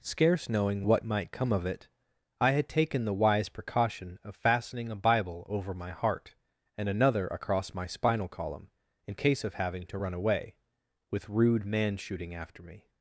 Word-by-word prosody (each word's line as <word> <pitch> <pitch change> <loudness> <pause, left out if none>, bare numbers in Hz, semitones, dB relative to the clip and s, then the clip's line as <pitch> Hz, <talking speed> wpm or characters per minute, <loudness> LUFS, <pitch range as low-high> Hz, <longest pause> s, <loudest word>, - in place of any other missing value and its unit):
Scarce 165 -2 +3
knowing 100 -2 0
what 115 +2 +5
might 105 -4 -2
come 125 -2 -2
of 95 -3 +1
it, 95 - -6 0.5
I 125 +2 +6
had 145 +1 +1
taken 155 -6 +1
the 100 -2 -2
wise 105 -1 +4
precaution 100 -6 -2
of 105 - -12
fastening 120 +2 +1
a 110 - -6
Bible 100 -5 +2
over 100 -2 -4
my 90 0 -9
heart, 80 - -2 0.4
and 105 -1 -3
another 105 -2 +3
across 95 -1 -2
my 90 -1 -5
spinal 100 0 0
column, 90 - -8 0.4
in 100 - -8
case 140 +4 +2
of 110 - -5
having 90 -2 -4
to 100 - -7
run 95 -2 -4
away, 105 +5 -1 0.5
with 100 +1 -5
rude 115 0 +4
man 105 -1 0
shooting 90 -3 -8
after 85 -1 -11
me. - - -19
105 Hz, 180 wpm, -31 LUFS, 95-115 Hz, 0.5 s, I